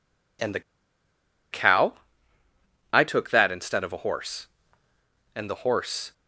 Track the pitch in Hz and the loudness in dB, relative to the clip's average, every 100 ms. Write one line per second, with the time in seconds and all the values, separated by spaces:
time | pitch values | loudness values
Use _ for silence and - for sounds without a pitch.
0 | _ _ _ _ 110 95 _ _ _ _ | _ _ _ _ -6 -6 _ _ _ _
1 | _ _ _ _ _ - 104 95 180 - | _ _ _ _ _ 2 4 6 4 -2
2 | _ _ _ _ _ _ _ _ _ 120 | _ _ _ _ _ _ _ _ _ 2
3 | 147 131 - 117 98 92 - 104 92 90 | 2 0 2 2 2 0 -4 -4 -4 -6
4 | 107 69 - - - _ _ _ _ _ | -6 -6 -8 -14 -16 _ _ _ _ _
5 | _ _ _ 117 104 107 123 110 - - | _ _ _ -12 -8 -4 0 0 -2 -10
6 | - _ | -10 _